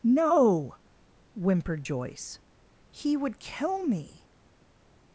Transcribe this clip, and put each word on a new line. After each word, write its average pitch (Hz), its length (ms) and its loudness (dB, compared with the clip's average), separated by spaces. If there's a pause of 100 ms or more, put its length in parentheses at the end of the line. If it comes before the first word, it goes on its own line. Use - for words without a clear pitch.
No!" 247 720 4 (600)
whimpered 175 500 -2
Joyce, - 560 -8 (520)
"he 294 260 -2
would 269 240 -4
kill 370 480 -4
me." 180 400 -4 (880)